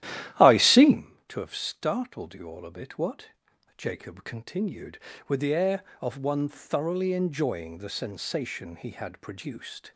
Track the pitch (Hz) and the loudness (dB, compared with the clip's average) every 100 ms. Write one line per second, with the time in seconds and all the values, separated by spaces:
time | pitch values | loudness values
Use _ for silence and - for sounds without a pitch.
0 | - - - - 147 110 - - 302 90 | -10 -12 -12 8 10 10 8 10 10 8
1 | - - - - 85 - - - 156 208 | -2 -20 -10 -8 -8 -10 -10 -4 -4 -2
2 | 254 - 82 101 85 85 85 87 - - | -6 -10 -12 -12 -12 -12 -12 -12 -12 -6
3 | 175 277 - _ _ _ _ - - 92 | -6 -6 -20 _ _ _ _ -8 -8 -8
4 | - 90 - 117 - 180 208 98 78 - | -12 -14 -12 -12 -8 -6 -6 -6 -14 -16
5 | - - - 139 143 156 190 196 - - | -20 -20 -4 -2 0 0 0 -2 -8 -8
6 | 127 139 135 147 143 - - 147 160 180 | -6 -4 -2 0 -2 -6 -4 -2 0 -2
7 | 185 180 180 139 139 87 82 85 101 - | -2 0 -2 0 -2 -2 -8 -10 -10 -8
8 | 113 101 - 160 127 - 90 85 123 - | -8 -8 -6 -4 -4 -8 -12 -10 -12 -10
9 | 95 - - 95 151 113 - - - | -12 -10 -14 -10 -10 -12 -14 -16 -18